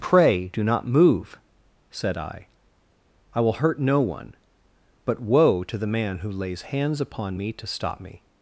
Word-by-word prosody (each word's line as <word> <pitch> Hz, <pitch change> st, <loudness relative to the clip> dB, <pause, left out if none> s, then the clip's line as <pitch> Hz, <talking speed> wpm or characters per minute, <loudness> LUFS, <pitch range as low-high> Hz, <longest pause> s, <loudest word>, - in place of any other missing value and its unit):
"Pray 105 Hz, -, +5 dB
do 110 Hz, +3 st, -3 dB
not 115 Hz, +2 st, +1 dB
move," 130 Hz, -, +4 dB, 0.5 s
said -, -, -4 dB
I; -, -, -10 dB, 0.9 s
"I -, -, -2 dB
will 115 Hz, -1 st, +3 dB
hurt 155 Hz, +6 st, 0 dB
no 140 Hz, +1 st, +3 dB
one, 95 Hz, -, -5 dB, 0.7 s
but -, -, -2 dB
woe 115 Hz, -, +5 dB
to 110 Hz, -, -7 dB
the 110 Hz, +1 st, -4 dB
man 105 Hz, -3 st, -2 dB
who 105 Hz, +4 st, -7 dB
lays 95 Hz, -2 st, -6 dB
hands 145 Hz, +1 st, -2 dB
upon 100 Hz, -9 st, -6 dB
me 105 Hz, +3 st, -5 dB
to 110 Hz, -, -14 dB
stop -, -, -5 dB
me. -, -, -17 dB
115 Hz, 170 wpm, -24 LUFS, 100-140 Hz, 0.9 s, Pray